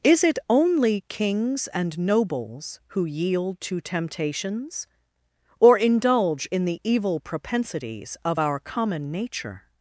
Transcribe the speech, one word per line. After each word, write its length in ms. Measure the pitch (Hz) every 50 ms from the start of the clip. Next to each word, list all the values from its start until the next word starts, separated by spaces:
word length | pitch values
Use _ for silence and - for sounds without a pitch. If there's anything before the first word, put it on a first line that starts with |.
| -
Is 200 | 269 339 311 370
it 160 | 330 - - - -
only 540 | 226 269 320 359 359 311 254 220 214 202 _ _
kings 580 | - - 208 202 202 208 226 247 269 269 - - -
and 220 | 175 180 175 151 170
nobles 800 | 175 190 208 226 233 175 151 127 113 101 113 143 147 - - - _ _
who 140 | - 196 175
yield 560 | 160 147 151 170 185 180 180 180 190 190 _
to 200 | - - 185 175
temptations 1040 | - - 185 170 165 160 - - 156 151 147 - - 190 208 233 262 320 - - - _ _ _ _ _ _ _ _ _ _ _ _ _ _ _
or 180 | 220 240 240
indulge 680 | 196 220 233 233 226 233 254 254 240 202 170 156 135 -
in 180 | - 185 185 180
the 160 | 175 170 - _
evil 340 | 220 233 240 202 196 175 151
propensities 960 | _ - 170 156 - - 233 240 233 - - 151 131 113 113 104 - - - - _
of 160 | 170 165
our 220 | 160 156 147 143 139
common 520 | _ - - 240 226 214 180 151 147 143
nature? 560 | 151 185 233 247 - - - 110 98 92 _ _ _ _